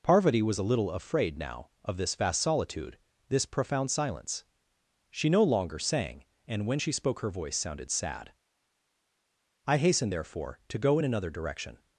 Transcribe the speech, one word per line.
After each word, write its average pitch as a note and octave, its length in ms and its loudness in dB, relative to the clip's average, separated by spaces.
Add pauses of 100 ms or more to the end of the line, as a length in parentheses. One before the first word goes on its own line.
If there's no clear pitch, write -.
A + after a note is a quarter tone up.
Parvati E3 380 6
was G#2+ 160 2
a G2 60 -2
little G#2 280 2
afraid F#2+ 460 -2
now B1+ 320 -8 (160)
of F#2 120 -4
this F#2 180 -2
vast F#2+ 260 0
solitude A2 560 -2 (320)
this C3 160 0
profound C3+ 440 -2
silence. B2 540 -4 (680)
She - 200 0
no G3 140 6
longer F#2+ 360 2
sang, F2+ 460 -4 (220)
and G#2 200 -2
when C3+ 120 0
she D3+ 140 -2
spoke - 280 -2
her A2+ 100 -4
voice F2 280 -6
sounded C#2 340 -6
sad.... - 420 -6 (1300)
I C#3+ 100 4
hastened, C#3 360 2
therefore, D#2 580 -6
to A#2 100 -6
go C#3+ 200 4
in D#3 80 2
another G#2 260 0
direction. D2+ 480 -8 (200)